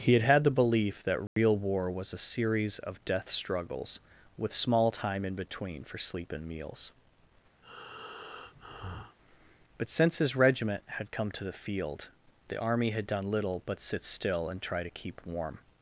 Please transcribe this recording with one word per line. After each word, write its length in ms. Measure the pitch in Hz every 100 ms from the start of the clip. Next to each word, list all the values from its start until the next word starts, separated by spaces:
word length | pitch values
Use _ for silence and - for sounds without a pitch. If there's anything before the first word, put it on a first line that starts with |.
He 120 | -
had 100 | 120
had 200 | 117 147
the 80 | 147
belief 520 | 131 120 117 104 -
that 160 | - 87
real 340 | 101 - 113
war 360 | 104 98 98 92
was 200 | 92 95
a 60 | 107
series 640 | - - 113 110 107 -
of 260 | - 95
death 240 | - 92 -
struggles 720 | - - 92 85 65 - - _ - -
with 160 | - 110
small 380 | - - 117 113
time 340 | - 104 98
in 120 | 95
between 480 | 95 92 - 98 78
for 160 | - -
sleep 320 | - 90 85
and 140 | 76 82
meals; 420 | 80 73 - - _ _ _ _ _ _ _ - - - - - - - - - - - - 92 87 - _ _ - - - _ -
but 100 | 117
since 300 | - 165 -
his 180 | 147 127
regiment 460 | 131 131 110 101 - -
had 120 | 104
come 200 | - 104
to 140 | -
the 80 | 98
field 580 | - - 98 80 73 - _ - _ -
the 120 | -
army 300 | 113 120 117
had 160 | 110 101
done 240 | 101 98
little 320 | 107 101 90
but 160 | - 98
sit 240 | - 104
still 460 | - - 101 87 82
and 100 | 90
try 220 | - 87
to 80 | 87
keep 320 | - 92 -
warm. 360 | 87 85 78 73 _ _